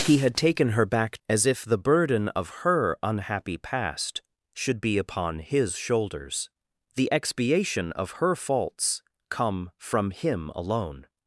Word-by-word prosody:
He 150 -2 +8
had 130 -3 +2
taken 160 -5 +4
her 115 0 +4
back 110 -1 0
as 110 +3 +5
if 130 -3 +2
the 115 0 +2
burden 135 - +3
of - - -6
her 175 -2 +3
unhappy 100 -4 -3
past - - -3 0.3
should 130 -5 -1
be 105 -2 +1
upon 85 -4 -3
his 105 - 0
shoulders, 105 - -2 0.5
the 130 -1 +1
expiation 130 - +1
of 95 +3 -5
her 175 +2 +1
faults 135 -5 0 0.3
come 95 -6 -2
from 100 -2 -1
him 80 -4 -3
alone. 90 -8 -4
110 Hz, 145 wpm, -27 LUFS, 95-130 Hz, 0.5 s, He